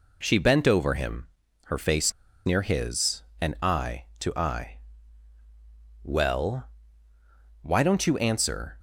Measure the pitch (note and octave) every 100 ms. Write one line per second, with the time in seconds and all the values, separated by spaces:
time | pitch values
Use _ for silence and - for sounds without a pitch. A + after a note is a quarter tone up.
0 | - - - G#2+ G2 D3 D3 G2 C#2+ C2
1 | B1 A1+ - _ _ _ - D2 - D#2
2 | - - - - F#2 F2+ G2 F2 A#1 A#1+
3 | - - - - E2 - F#2 E2+ - A#1
4 | - - F2+ - D#2+ A#1 A#1 - - -
5 | - - - - - - - - - -
6 | - D2+ C#2 B1+ E2 B2+ - - - -
7 | - - - - - - D2+ F#2 D3+ F#3+
8 | - C#3 A2+ A2 - G#1+ - -